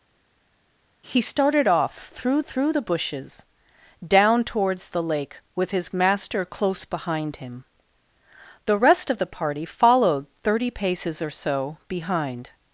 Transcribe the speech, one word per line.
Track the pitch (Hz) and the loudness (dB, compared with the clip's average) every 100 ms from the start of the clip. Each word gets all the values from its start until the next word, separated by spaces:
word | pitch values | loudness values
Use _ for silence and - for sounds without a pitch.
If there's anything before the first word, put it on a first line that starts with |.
| _ _ _ _ _ _ _ _ _ _ - | _ _ _ _ _ _ _ _ _ _ -4
He | 247 | -2
started | - - 285 294 233 | 0 2 2 4 2
off | 170 131 - - | 2 0 -4 -18
through | - 247 285 | -6 -2 -2
through | 285 254 294 | -2 -2 0
the | 302 | -2
bushes, | 214 170 - 139 139 - _ _ _ _ _ _ 160 | -2 -4 -2 -8 -10 -18 _ _ _ _ _ _ 4
down | 196 208 240 | 6 6 4
towards | 226 226 190 185 - | 0 -2 -2 -2 -4
the | 175 | -4
lake, | 165 151 143 - _ - | -2 -2 -4 -12 _ -4
with | 180 | -2
his | 190 175 | -2 -4
master | 180 185 196 - 208 | 0 2 0 -2 -4
close | 180 - 196 190 | -6 -2 -2 -2
behind | - 165 - 156 151 147 | -8 -8 -4 -4 -4 -8
him. | 127 123 - _ _ _ _ _ _ - - - - | -12 -14 -16 _ _ _ _ _ _ -20 -20 -8 0
The | 208 | 4
rest | 247 349 - | 6 4 2
of | 233 | -4
the | 180 | -4
party | - 156 147 | -2 -4 -4
followed | 165 - 233 254 208 143 143 _ | -8 4 4 6 4 2 -4 _
thirty | 214 220 247 | -2 0 -2
paces | - 196 180 175 156 | -2 -4 -2 -4 -4
or | 156 | -6
so | - 160 139 135 156 _ | -4 -2 -2 -4 -8 _
behind. | 180 160 175 143 123 123 _ _ | -6 -2 -2 -2 -6 -12 _ _